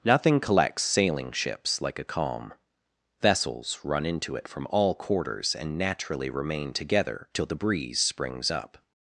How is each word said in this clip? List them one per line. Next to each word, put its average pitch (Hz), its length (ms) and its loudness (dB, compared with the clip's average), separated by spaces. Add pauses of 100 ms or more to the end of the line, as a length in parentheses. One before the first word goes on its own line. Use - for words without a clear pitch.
Nothing 143 360 6
collects 95 420 4
sailing 73 500 2
ships - 480 -4
like 69 200 -4
a - 40 -8
calm; 58 500 -4 (680)
vessels 69 640 0
run 73 200 0
into 85 320 -2
it - 120 -6
from 69 240 -8
all 98 240 4
quarters 64 580 -2
and 78 240 -4
naturally 82 500 -2
remain 71 460 -4
together - 600 0
till 80 120 0
the 80 100 -4
breeze 78 440 -2
springs 64 500 -2
up. 76 300 -4 (260)